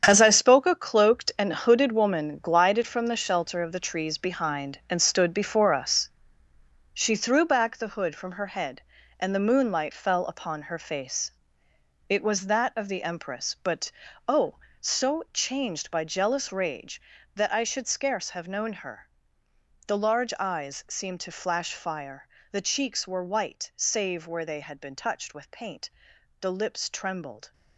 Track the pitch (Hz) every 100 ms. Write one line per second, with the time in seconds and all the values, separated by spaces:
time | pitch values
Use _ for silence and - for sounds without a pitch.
0 | 196 202 220 214 - 262 359 339 - 220
1 | 208 240 - - 202 160 - 240 277 220
2 | 208 170 151 147 - 170 185 214 226 240
3 | 233 226 - 180 165 175 170 180 - 170
4 | 156 156 180 170 160 147 139 139 - 175
5 | - - 175 180 202 220 208 139 - -
6 | - _ - _ _ _ _ _ _ -
7 | - 214 233 277 330 254 226 - 214 -
8 | 180 147 185 180 196 190 147 127 _ -
9 | _ _ 185 196 208 262 247 170 151 -
10 | - 180 180 - 175 151 147 170 - 147
11 | 127 - - _ _ _ _ _ _ _
12 | _ 196 214 202 190 214 247 - 202 190
13 | 165 170 - 127 - - 180 160 - -
14 | - - - 285 190 - - _ - -
15 | 262 311 - - - 269 247 160 - 170
16 | 160 185 202 269 - 190 180 120 - -
17 | _ - _ - 208 220 233 - 240 -
18 | 277 220 - 180 170 202 220 190 135 107
19 | _ _ _ _ _ _ _ _ - 202
20 | 214 226 240 - 190 170 139 - - -
21 | 190 180 - - 185 170 160 - 170 156
22 | 139 135 - _ _ 202 196 - 269 -
23 | - 185 180 214 180 _ - - - 220
24 | 190 175 165 165 165 151 143 139 143 135
25 | 233 - - 147 - - 226 - - _
26 | _ _ _ _ 190 185 220 - - -
27 | 190 190 143 107 - _ _